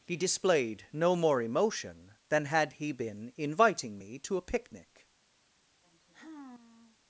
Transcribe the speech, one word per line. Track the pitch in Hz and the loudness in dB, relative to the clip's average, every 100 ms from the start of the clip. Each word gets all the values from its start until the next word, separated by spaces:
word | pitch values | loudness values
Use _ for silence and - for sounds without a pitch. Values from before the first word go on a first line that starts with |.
He | - 175 | -6 -2
displayed | 180 - 190 160 117 104 - | -2 0 4 4 2 -6 -10
no | 151 170 | 0 2
more | 175 160 135 | 4 4 4
emotion | 113 139 214 - 98 82 90 _ _ | 2 2 0 -2 -10 -16 -20 _ _
than | 151 143 | -2 2
had | 160 151 | 2 0
he | - 151 | -2 -8
been | 127 113 104 117 - | -4 -6 -8 -14 -8
inviting | 147 156 226 175 120 101 | -6 4 4 4 -8 -12
me | 98 131 | -14 -14
to | - | -6
a | 185 | -6
picnic. | - - - 101 _ _ _ _ _ _ _ _ _ _ _ _ _ - 311 302 262 240 233 226 233 220 | -4 -6 -6 -20 _ _ _ _ _ _ _ _ _ _ _ _ _ -20 -20 -18 -18 -20 -20 -20 _ _